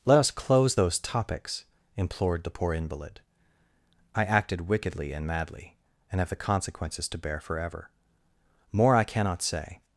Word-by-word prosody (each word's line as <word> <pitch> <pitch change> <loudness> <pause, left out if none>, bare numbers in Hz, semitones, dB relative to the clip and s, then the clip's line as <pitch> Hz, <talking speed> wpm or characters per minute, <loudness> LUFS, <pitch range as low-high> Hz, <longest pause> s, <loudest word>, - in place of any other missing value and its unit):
"Let 135 +3 +9
us 145 - +6
close 130 -1 +4
those 90 -4 +3
topics" - - -4 0.3
implored 90 -2 -1
the 85 - -5
poor 85 0 -2
invalid. 80 -3 -7 0.9
"I 110 - +4
acted 105 -4 +2
wickedly 95 -6 -2
and 75 +1 -6
madly, 80 -1 -6 0.3
and 95 - -1
have 90 - 0
the - - -4
consequences - - -2
to - - -7
bear 75 -2 -5
forever. 80 +1 -7 0.8
More 120 +4 +7
I 110 - +7
cannot 100 -6 -1
say." - - -3
90 Hz, 150 wpm, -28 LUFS, 80-105 Hz, 0.9 s, Let